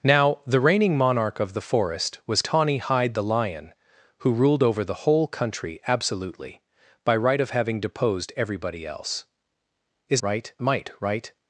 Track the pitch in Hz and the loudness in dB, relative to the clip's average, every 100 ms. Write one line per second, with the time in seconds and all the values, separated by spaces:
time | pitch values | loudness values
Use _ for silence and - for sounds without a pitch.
0 | 135 143 143 147 - 131 139 202 208 147 | 6 6 4 0 0 4 4 4 2 2
1 | 131 123 107 - 101 101 - 120 92 82 | 2 2 0 -2 -4 -4 -2 0 0 -2
2 | - - - 107 - 160 151 135 - 131 | -6 -8 -4 -4 0 0 2 -2 0 0
3 | 123 113 104 113 107 80 80 _ _ _ | 0 -2 0 0 -2 -6 -14 _ _ _
4 | _ _ 131 113 135 147 123 107 92 90 | _ _ 0 4 4 4 2 2 -4 -2
5 | - 156 156 - 120 - 85 80 - 123 | 2 2 0 -2 -4 -4 -10 -8 -2 -2
6 | - 101 92 - 92 - _ _ _ _ | -2 -4 -6 -10 -16 -16 _ _ _ _
7 | - 113 123 139 131 123 113 110 104 - | 0 2 2 2 0 0 -2 -2 -4 -2
8 | 120 92 - - 107 95 90 85 78 71 | 0 0 -4 -6 -4 -4 -6 -8 -10 -10
9 | - - - _ _ _ _ _ _ _ | -8 -10 -12 _ _ _ _ _ _ _
10 | _ 131 101 107 - _ 127 127 - - | _ -2 0 -4 -6 _ -2 -2 -4 -6
11 | 101 110 - _ | -4 -4 -6 _